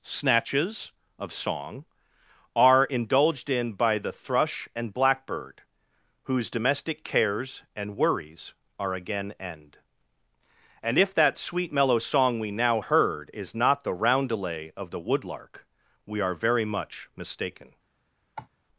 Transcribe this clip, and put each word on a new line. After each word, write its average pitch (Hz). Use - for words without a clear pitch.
Snatches 143
of 95
song 82
are 131
indulged 131
in 120
by 107
the 98
thrush -
and 117
blackbird, 107
whose 127
domestic 135
cares 113
and 101
worries 95
are 98
again 98
end; 80
and 117
if 196
that 147
sweet 175
mellow 139
song 123
we 107
now 117
heard 101
is 101
not 127
the 98
roundelay 98
of 90
the 92
woodlark, 95
we 107
are 92
very 113
much 101
mistaken. 90